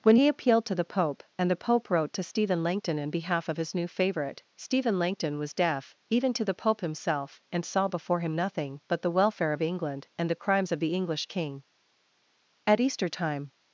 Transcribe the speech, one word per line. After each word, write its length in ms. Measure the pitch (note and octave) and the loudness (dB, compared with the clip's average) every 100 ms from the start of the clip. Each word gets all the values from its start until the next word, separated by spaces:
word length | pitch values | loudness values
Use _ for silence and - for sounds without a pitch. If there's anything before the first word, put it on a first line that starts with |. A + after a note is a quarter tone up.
When 120 | A3 | 8
he 160 | A#3 C#4+ | 8 6
appealed 340 | C#4+ B3 A3+ - | 4 4 4 2
to 100 | F3 | -4
the 100 | E3+ | -2
Pope, 380 | G3 D#3+ C#3+ - - | 0 0 -2 -10 -2
and 140 | F3+ | 0
the 60 | F3 | 0
Pope 320 | - A#3+ - | 2 0 2
wrote 240 | F3 D3+ | 0 0
to 100 | - | -4
Stephen 400 | F3 - G#3 E3+ | -4 -2 0 0
Langton 340 | E3 G3 F3+ D3+ | 0 -2 -2 -4
in 120 | C#3+ | -2
behalf 400 | E3+ E3 E3+ E3+ | -6 -2 -4 -2
of 80 | D#3 | -4
his 180 | D#3+ F3 | -4 -4
new 100 | E3+ | -4
favourite, 580 | - F#3 F3+ C#3 - _ - | -2 -2 0 -6 -8 _ -20
Stephen 420 | - C4 B3+ F#3 | -2 0 2 0
Langton 400 | F3 G3 D#3 D3 | 0 -2 -4 -4
was 160 | D3 | -6
deaf, 440 | - E3+ C#3 - _ _ | 0 0 0 -8 _ _
even 220 | A#3 B3+ | 0 0
to 120 | A#3 G3 | -2 -4
the 80 | |
Pope 260 | F#3 A3 A3 | 0 0 0
himself, 600 | E3 D#3 - D3 C#3 - _ | -4 -4 -2 -2 -4 -14 _
and 140 | F3 - | -6 -2
saw 240 | F#3+ G3 | -2 0
before 320 | F3 - F3 | -4 -2 -2
him 120 | E3+ | 0
nothing 460 | D#3+ G3 - C#3+ C#3 _ | -2 -2 -4 -6 -10 _
but 140 | F3 | -2
the 100 | F3 | 0
welfare 400 | F3 G#3 - D#3+ | 2 2 2 -2
of 100 | D3+ | 0
England 460 | E3 F3+ D#3 C#3 - - | -2 -2 -4 -6 -10 -4
and 120 | E3+ | -2
the 100 | E3 | -2
crimes 320 | - G3 F#3+ | 0 0 0
of 80 | D#3 | -2
the 140 | D#3 | -2
English 320 | F3+ F3 D#3 - | -2 -2 -4 -4
King. 380 | F#3 D3+ C#3 _ _ _ _ _ _ _ _ _ _ - | -6 -6 -8 _ _ _ _ _ _ _ _ _ _ 2
At 140 | G#3+ | 4
Easter 300 | C4 - F3 | 2 0 -4
time 420 | - E3 C#3+ C#3+ _ _ | -2 -2 -2 -8 _ _